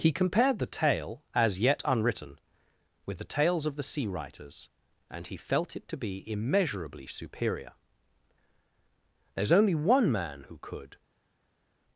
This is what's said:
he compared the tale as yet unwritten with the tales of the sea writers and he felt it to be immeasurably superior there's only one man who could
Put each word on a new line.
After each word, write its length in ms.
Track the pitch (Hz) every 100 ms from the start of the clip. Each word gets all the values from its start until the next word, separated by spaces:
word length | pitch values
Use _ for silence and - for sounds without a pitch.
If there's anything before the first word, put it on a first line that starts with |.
he 100 | 160
compared 460 | - 185 196 269 220
the 160 | 131
tale 480 | - 156 95 76 117 _
as 240 | 123 113 92
yet 240 | 120 -
unwritten 540 | 151 120 113 - 71 69 _ _ _ _ _ _
with 140 | - 92
the 120 | -
tales 360 | 147 160 175 147
of 80 |
the 100 | 139
sea 220 | - - 110
writers 600 | 90 69 - 73 - - _ _ _ _
and 160 | 85 87
he 100 | 95
felt 380 | - 143 175
it 120 | - -
to 80 | 139
be 300 | 107 95 107
immeasurably 800 | 104 113 190 160 104 78 73
superior 680 | 67 - 82 - 113 85 64 - _ _ _ _ _ _ _ _ _ _ _ _ _ _ _
there's 160 | - 104
only 240 | 175 214
one 360 | 160 156 262 202
man 340 | 107 82 69 -
who 100 | 80
could 400 | - 76 69 - _ _ _ _ _ _ _ _ _